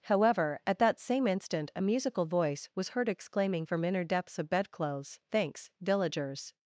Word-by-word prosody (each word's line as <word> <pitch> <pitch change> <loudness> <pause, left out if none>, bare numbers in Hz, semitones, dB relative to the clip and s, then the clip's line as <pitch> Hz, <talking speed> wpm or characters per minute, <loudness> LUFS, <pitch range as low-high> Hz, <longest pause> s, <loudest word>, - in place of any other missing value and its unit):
However, 195 -8 +4
at 195 -1 +1
that 225 -2 +5
same 255 0 +1
instant 180 -6 -1
a - - -4
musical 215 -1 +1
voice 160 -4 0
was 190 -1 -3
heard 245 -2 0
exclaiming 195 -3 -1
from 170 +1 -1
inner 180 +1 +1
depths 180 +3 -2
of 165 -3 -3
bedclothes 155 -7 -2
"Thanks, 210 -9 -1
villagers!" 160 -8 -1
180 Hz, 160 wpm, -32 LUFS, 160-200 Hz, -, that